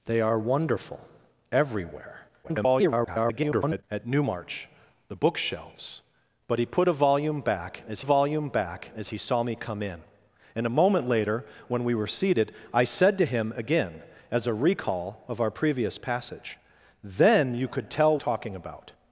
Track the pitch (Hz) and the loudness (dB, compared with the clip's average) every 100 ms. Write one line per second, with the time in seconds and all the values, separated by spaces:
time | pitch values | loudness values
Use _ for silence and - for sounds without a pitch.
0 | - 117 110 113 110 139 160 107 - - | 0 0 2 2 0 0 0 -2 -4 -16
1 | - - _ _ _ 127 147 107 85 73 | -18 -20 _ _ _ 0 0 -2 -6 -10
2 | - - - _ - 156 120 131 170 120 | -14 -18 -20 _ -6 0 2 4 4 2
3 | 117 113 117 110 147 117 151 156 _ 107 | 0 0 0 0 0 0 0 -2 _ -8
4 | 117 143 135 90 85 - - - _ _ | 0 0 0 -2 -8 -12 -12 -20 _ _
5 | _ 95 160 - - 87 73 - - - | _ 2 2 2 -6 -6 -12 -16 -16 -16
6 | _ _ _ _ - 117 117 - 180 143 | _ _ _ _ -4 -2 0 2 2 4
7 | 143 143 151 151 120 95 87 - - 107 | 4 4 0 -2 -2 -2 -4 -12 -10 -8
8 | 135 139 143 151 147 113 87 85 - 110 | 2 4 4 0 0 -2 -2 -8 -12 -10
9 | 104 107 - 123 120 110 - 104 101 85 | -8 -8 -2 0 0 -4 -6 -6 -6 -8
10 | - _ _ _ - 113 117 127 185 190 | -16 _ _ _ -10 -4 0 4 4 4
11 | 123 117 104 110 127 - - 123 120 117 | 2 2 2 -2 -4 -20 -4 -2 0 0
12 | 104 - 196 147 107 - - 123 127 - | -2 -2 2 2 0 -4 -2 2 2 4
13 | 185 190 151 120 110 110 110 160 95 80 | 4 4 0 0 -2 -6 0 0 0 -8
14 | - - _ 120 117 110 156 196 - 92 | -18 -20 _ -2 0 2 2 2 -2 -4
15 | 90 107 - 113 110 - 156 131 107 - | -6 -10 -10 -2 -2 0 0 2 -2 -2
16 | - 123 - 82 - - _ _ _ _ | -4 -4 -4 -14 -14 -18 _ _ _ _
17 | 101 92 180 214 131 120 127 - 107 - | -14 4 6 6 2 0 -2 -4 -4 2
18 | 156 151 139 113 117 95 92 - - _ | 4 4 0 -4 -6 -10 -12 -14 -20 _
19 | _ | _